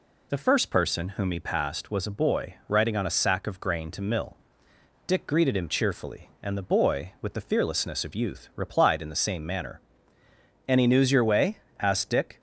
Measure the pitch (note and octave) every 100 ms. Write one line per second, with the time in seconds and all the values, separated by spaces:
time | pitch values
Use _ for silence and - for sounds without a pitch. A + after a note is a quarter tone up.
0 | _ _ _ C#3 - C4 - - F2 -
1 | F2 G2 F#2+ F2 - E2 D2 - - G2+
2 | G2+ G2+ D3+ F2 - - - G#2 A2 G#2+
3 | F#2 - G#2 F#2 - F#2 F#2+ E2+ D#2+ F2+
4 | G2 A2+ - - _ _ _ _ _ _
5 | - F3+ - D#3 D#3 G2+ E2 - G#2+ F2
6 | C#2 G#1+ - _ G2+ G2 F#2 G3+ C3+ C#2+
7 | F2+ - G#2+ A2 - A3+ G#2+ D2+ F2 D2+
8 | D#2 G2+ A2+ D#2 - - G2+ - C#3+ D#2+
9 | D#2 D2+ - F2 D#2 F#2 C2 - _ _
10 | _ _ _ _ _ _ - B2+ B2 C3
11 | C3 C3 A2+ G#2+ E3 A3 _ - G2+ F#2+
12 | - B2 E3 -